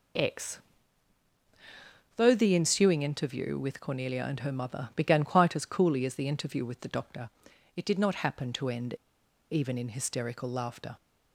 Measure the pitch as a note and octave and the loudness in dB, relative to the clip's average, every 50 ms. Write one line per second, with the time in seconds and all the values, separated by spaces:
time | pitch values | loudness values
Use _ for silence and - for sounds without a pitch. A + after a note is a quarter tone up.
0 | _ _ _ - D3+ - - - - - - - _ _ _ _ _ _ _ _ | _ _ _ 0 0 0 -2 -6 -12 -12 -12 -14 _ _ _ _ _ _ _ _
1 | _ _ _ _ _ _ _ _ _ _ _ _ - - - - - - - _ | _ _ _ _ _ _ _ _ _ _ _ _ -20 -20 -20 -20 -20 -20 -20 _
2 | _ _ _ - A#3 A#3+ B3+ G3+ A#3 G3+ F#3 F3 E3 - - - G3 G3 E3+ D3 | _ _ _ 4 6 6 6 6 4 4 6 4 4 2 4 6 6 6 6 4
3 | C#3+ D3 D3 - D#3+ B2+ - B2 - C3 C#3+ C#3+ C3+ C3+ - - - - C3+ B2+ | 0 -2 -2 -4 -4 -4 -4 -6 -4 -4 -4 -4 -4 -6 -6 -6 -6 -6 -6 -4
4 | B2+ C3 B2+ B2+ B2 B2+ C#3 C3+ B2 C#3 C3+ C3 B2+ B2+ - - C3+ - - - | -4 -4 -4 -4 -4 -4 -4 -4 -6 -6 -4 -4 -6 -6 -6 -8 -8 -6 -4 -2
5 | D#3 - E3 D3+ D3 - - F#3 F3 E3 - D3+ - _ - - F#3 E3+ D3 C3 | 4 4 4 4 4 6 6 6 6 6 4 -2 -6 _ 2 2 4 4 4 2
6 | B2+ C3 - - C3+ C#3 D3 C#3+ - C#3 - C#3 B2+ A#2 B2 _ - - - A#2+ | -2 -4 -4 -4 -4 -4 -4 -4 -6 -6 -4 -4 -4 -4 -8 _ -10 -6 -6 -6
7 | A2+ _ - C3 A#2+ G#2+ _ _ _ - - _ _ _ _ F3+ - - G3+ F#3 | -6 _ -12 -12 -12 -12 _ _ _ -20 -20 _ _ _ _ -6 -2 0 2 2
8 | G#3 G3+ F3+ - - D3+ - - B2+ B2 B2 - C#3 B2+ A#2+ A#2+ A#2+ B2 - - | 2 0 0 0 -2 -4 -2 -4 -6 -6 -4 -4 -4 -4 -4 -4 -6 -6 -8 -10
9 | _ _ _ _ _ _ _ _ _ _ - D#3 C#3 B2+ B2 B2 A#2+ A#2+ G#2 C#3 | _ _ _ _ _ _ _ _ _ _ -2 -2 -2 -2 -4 -4 -6 -6 -6 -6
10 | - - - C3 A#2 A#2 A#2+ - C3 B2 B2 B2+ A#2+ A#2+ - - - - B2 - | -6 -4 -4 -4 -6 -6 -6 -6 -6 -4 -4 -4 -4 -6 -8 -10 -12 -12 -12 -14
11 | _ _ _ _ _ _ | _ _ _ _ _ _